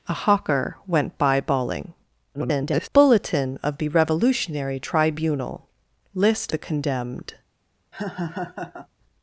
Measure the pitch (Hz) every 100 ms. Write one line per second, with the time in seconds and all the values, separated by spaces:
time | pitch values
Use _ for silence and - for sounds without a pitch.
0 | - 165 - 202 - 139 - - - 165
1 | - _ 143 135 135 135 123 80 - -
2 | _ _ _ 143 123 143 139 160 - 285
3 | 285 220 - 156 131 135 143 143 151 165
4 | 160 160 240 254 - 143 139 135 - 160
5 | 160 151 160 143 127 135 _ _ _ _
6 | _ 185 208 220 - 151 - 151 143 131
7 | 123 123 - - _ _ _ _ _ -
8 | 202 - 165 190 175 - 170 - 131 _
9 | _ _